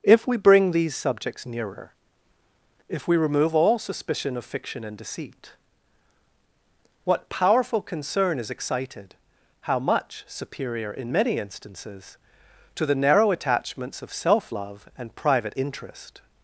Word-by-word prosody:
If 225 +4 +8
we 250 - +2
bring 195 -3 +8
these 165 -4 0
subjects 130 -5 -4
nearer: 115 -5 -8 1.0
If - - -7
we 170 -1 +4
remove 155 0 +2
all 165 +9 +5
suspicion 140 - -4
of 120 - -6
fiction - - -8
and 105 -1 -10
deceit: 110 - -11 1.5
What - - 0
powerful 225 +4 +3
concern 170 0 -2
is 115 - -6
excited, 125 -7 -6 0.5
how - - 0
much - - -2
superior, 115 -5 -6
in 120 +2 -8
many 220 +5 +2
instances, 100 0 -11 0.6
to 155 - -1
the 145 -1 +2
narrow 150 +11 +5
attachments 130 -5 -2
of - - -12
self 205 +5 +2
love 100 0 -9
and 120 -2 -10
private 125 -8 +1
interest! 135 +1 -8
140 Hz, 130 wpm, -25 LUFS, 115-185 Hz, 1.5 s, If